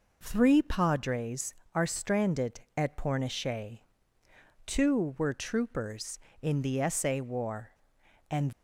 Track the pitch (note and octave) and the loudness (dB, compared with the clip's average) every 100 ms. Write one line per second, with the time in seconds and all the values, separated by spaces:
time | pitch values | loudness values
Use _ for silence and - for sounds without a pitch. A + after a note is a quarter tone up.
0 | _ _ - G3+ B3+ C#4+ - - F3 D3 | _ _ -4 4 6 6 4 2 2 2
1 | C3 B2 A#2 B2+ - - _ E3 E3 - | 0 -4 -4 -6 -8 -12 _ -2 0 -2
2 | - G3+ G#3 D3+ B2 - - - D3 - | 0 2 2 2 -2 -4 -8 -2 -2 -2
3 | D3+ C3+ B2+ - C3+ A2+ G#2 A2+ _ _ | -2 0 -2 -4 -4 -6 -8 -14 _ _
4 | _ _ _ - - _ - - C#4+ C4 | _ _ _ -20 -20 _ -2 2 4 4
5 | D#3+ C3 D#3 C3+ - A3 A#3+ - G#2+ A2 | 0 0 -2 -2 -2 -2 -2 -4 -6 -8
6 | - - - - D#3 C#3+ C3+ C3 D3 - | -12 -14 -18 -6 -2 0 0 0 0 0
7 | D3 C3+ B2 B2 A#2 G#2+ A2+ _ _ _ | -2 -2 -4 -4 -4 -6 -12 _ _ _
8 | _ _ _ D3+ C#3+ - | _ _ _ -2 -2 -2